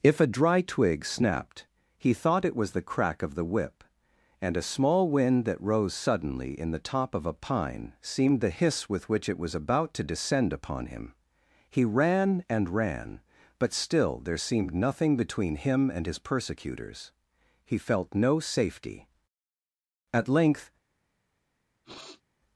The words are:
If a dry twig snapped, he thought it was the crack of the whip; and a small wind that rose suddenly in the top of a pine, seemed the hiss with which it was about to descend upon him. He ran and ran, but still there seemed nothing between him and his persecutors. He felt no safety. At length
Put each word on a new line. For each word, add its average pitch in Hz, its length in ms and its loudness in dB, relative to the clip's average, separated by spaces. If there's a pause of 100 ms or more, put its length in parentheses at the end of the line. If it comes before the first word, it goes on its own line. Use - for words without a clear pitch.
If 151 160 6
a 160 80 6
dry 165 340 4
twig 92 440 2
snapped, - 600 -2 (300)
he 127 160 2
thought 175 320 2
it 165 100 0
was 107 160 -2
the 92 100 -2
crack 87 400 -2
of 76 140 -6
the 85 100 -2
whip; 85 380 -4 (580)
and 90 160 0
a 82 100 -2
small 170 400 2
wind 127 380 4
that 101 160 -2
rose 104 320 2
suddenly 71 680 -2
in 82 120 -2
the 80 80 -2
top 131 340 -4
of 82 140 -4
a 80 100 -4
pine, 65 640 -4
seemed 135 400 2
the 107 80 2
hiss - 400 0
with 95 200 -2
which 107 200 0
it 92 80 -2
was 82 160 -4
about 120 400 -2
to - 100 -4
descend 82 500 0
upon 65 340 -6
him. 58 260 -12 (560)
He - 140 2
ran 175 640 2
and 107 220 0
ran, 69 500 -4 (400)
but 120 140 0
still 90 460 0
there 80 180 -4
seemed 101 360 -2
nothing 135 440 2
between 95 400 -2
him 135 340 0
and 82 140 -4
his 85 140 -6
persecutors. 69 920 -8 (540)
He 113 120 -2
felt 98 380 -2
no 127 240 4
safety. 85 680 -4 (1040)
At 117 160 0
length 151 420 2 (1800)